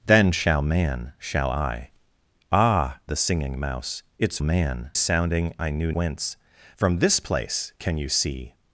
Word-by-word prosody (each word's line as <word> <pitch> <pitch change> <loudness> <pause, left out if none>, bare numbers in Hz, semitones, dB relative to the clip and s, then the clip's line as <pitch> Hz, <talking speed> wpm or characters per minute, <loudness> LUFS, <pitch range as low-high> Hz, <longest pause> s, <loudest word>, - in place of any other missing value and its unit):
Then 110 -4 +8
shall 85 -3 +2
man 75 -5 -1
shall 65 -2 -2
I" 65 -1 -4 0.6
"Ah," - - +4
the - - -4
Singing 70 -6 0
Mouse, 65 -3 -5 0.2
its - - 0
man 75 -5 -1
sounding 85 0 +1
I 80 -2 -2
knew 80 +2 -2
whence; 85 -4 -2 0.4
"from 90 -3 +1
this - - +5
place - - -3
can 80 - -3
you 70 -3 -5
see?" 65 -3 0
75 Hz, 145 wpm, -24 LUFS, 65-85 Hz, 0.6 s, Then